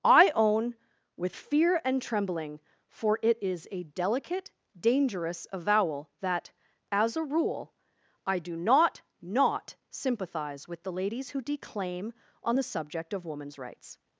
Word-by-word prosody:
I 355 - +10
own 220 +1 +3 0.4
with 180 +1 -3
fear 330 +3 +3
and 260 0 +1
trembling 180 -10 -2 0.3
for 215 0 +1
it 230 0 +4
is 185 -4 -3
a 185 -2 -5
delicate, 235 - -2 0.3
dangerous 190 -8 +1
avowal 175 -6 +2
that, 180 -2 -1 0.4
as 215 +5 +2
a 320 - +1
rule, 315 +2 -1 0.5
I 190 -1 +1
do 170 0 -7
not 265 - +5 0.2
not 205 +11 +1 0.2
sympathize 170 - -4
with 170 +1 -10
the 190 - -4
ladies 205 +9 -3
who 275 -1 -3
declaim 210 -7 -5 0.3
on 235 +2 +2
the 270 - +3
subject 165 - -5
of 190 -3 -4
Woman's 145 -3 -8
Rights. 125 -2 -12
200 Hz, 140 wpm, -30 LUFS, 170-250 Hz, 0.5 s, I